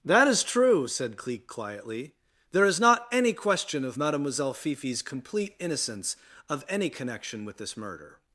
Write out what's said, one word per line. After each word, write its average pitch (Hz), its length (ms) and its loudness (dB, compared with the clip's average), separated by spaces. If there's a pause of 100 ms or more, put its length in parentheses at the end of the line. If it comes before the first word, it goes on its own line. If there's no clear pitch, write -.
"That 226 240 6
is 254 160 4
true," 240 440 4
said 117 300 -6
Cleek 123 300 -8
quietly. 110 680 -10 (360)
"There 190 140 6
is 185 140 2
not 233 320 6
any 240 220 2
question 165 500 -2
of 127 160 -6
Mademoiselle 143 560 0
Fifi's 131 500 -6
complete 202 560 -6
innocence 127 580 -6 (320)
of 139 200 -4
any 190 200 0
connection 117 560 -8
with 104 140 -12
this 104 200 -10
murder." 85 420 -12 (160)